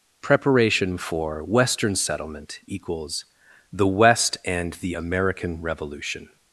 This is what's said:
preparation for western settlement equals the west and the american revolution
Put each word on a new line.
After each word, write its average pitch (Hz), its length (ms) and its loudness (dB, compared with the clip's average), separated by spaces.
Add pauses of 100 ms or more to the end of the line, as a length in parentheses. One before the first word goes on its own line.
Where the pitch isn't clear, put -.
(200)
preparation 113 760 2
for 78 460 -4
western 107 520 2
settlement 78 680 -6
equals 80 600 -8 (460)
the 98 140 2
west 107 580 4
and 87 300 -4
the 90 220 -6
american 87 680 -2
revolution 78 680 -8 (240)